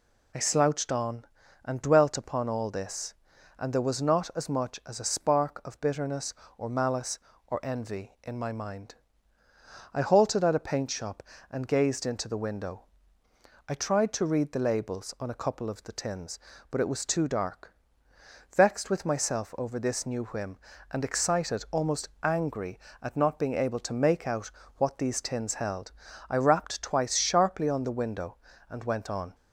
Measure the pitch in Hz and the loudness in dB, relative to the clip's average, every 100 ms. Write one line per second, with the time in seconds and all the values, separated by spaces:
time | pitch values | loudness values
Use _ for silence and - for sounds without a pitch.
0 | _ _ _ 135 - 151 147 147 - 123 | _ _ _ -4 2 4 4 2 -2 -2
1 | 117 117 - _ - - - 131 139 156 | -2 -6 -14 _ -20 -12 -6 -4 6 8
2 | 147 - - 127 117 113 110 101 95 - | 8 0 -4 -2 0 -2 -2 -4 -6 -8
3 | - - _ - - - 131 127 127 123 | -10 -14 _ -20 -20 -8 -2 0 0 0
4 | 147 165 180 165 151 135 123 - - 120 | 2 2 2 -8 -4 -2 -4 -8 -12 -6
5 | 113 - - 143 147 - - - 147 143 | -4 -2 2 4 2 -6 -14 -2 -2 0
6 | 139 139 - - - - 117 127 131 127 | -4 -4 -8 -12 -20 -10 -4 0 0 0
7 | 127 - _ _ _ - 131 123 110 101 | -4 -10 _ _ _ -6 -4 -6 -4 -8
8 | 95 _ - 120 117 110 104 98 98 - | -8 _ -10 -6 -6 -6 -8 -10 -14 -20
9 | _ _ _ _ _ _ - - - 139 | _ _ _ _ _ _ -20 -20 -6 -4
10 | 135 190 214 208 175 156 - 139 135 - | 6 6 6 4 4 2 2 0 0 -4
11 | 110 95 - - - 135 127 139 139 131 | -6 -8 -18 -20 -10 -8 0 4 4 2
12 | 127 117 113 110 107 104 95 90 _ _ | -4 -6 -6 -4 -4 -4 -8 -10 _ _
13 | _ _ _ _ - - - 143 - 196 | _ _ _ _ -20 -20 -8 -6 2 2
14 | 220 - 165 156 147 135 123 110 107 95 | 2 0 2 2 2 0 2 2 0 -8
15 | - - 127 117 - - 113 101 - - | -8 -8 -8 -2 -4 -2 -6 -6 -10 -8
16 | 113 95 85 - - - _ 131 107 135 | -6 -8 -10 -14 -16 -20 _ 0 0 0
17 | - 175 151 117 92 - - _ _ _ | -2 0 0 0 -2 -6 -20 _ _ _
18 | _ _ - - - - 202 - - 196 | _ _ -20 -20 -2 6 6 6 -4 -2
19 | 165 143 - 117 107 - 120 120 123 123 | 0 0 0 -2 -4 -6 -4 0 -2 -2
20 | 127 123 117 110 98 95 - - - 135 | -4 -4 -4 -6 -6 -10 -20 -20 -8 -4
21 | 131 - - 175 165 113 - 160 156 147 | -2 -2 0 0 0 -4 -2 -2 0 -2
22 | - _ 156 165 160 110 92 95 - - | -6 _ -2 0 -2 -4 -6 -8 -18 -10
23 | 123 143 147 - 139 - 131 120 - 120 | -8 2 0 2 0 2 0 -2 -4 2
24 | 147 170 131 113 107 - - - 139 - | 4 4 0 -4 -6 -16 -20 -2 -2 0
25 | 131 120 - 120 110 - 110 92 92 - | -2 -2 -4 -4 -4 -4 -4 -4 -10 -20
26 | - - - 131 139 165 - - - 139 | -20 -20 -2 4 6 4 2 -10 -2 -2
27 | 127 - - 175 185 - 151 139 127 120 | 0 0 4 4 4 2 0 0 -2 -2
28 | 117 98 87 - - - - 110 117 110 | -2 -2 -6 -8 -20 -20 -12 -6 -2 -2
29 | 101 101 90 - _ | -2 -4 -4 -12 _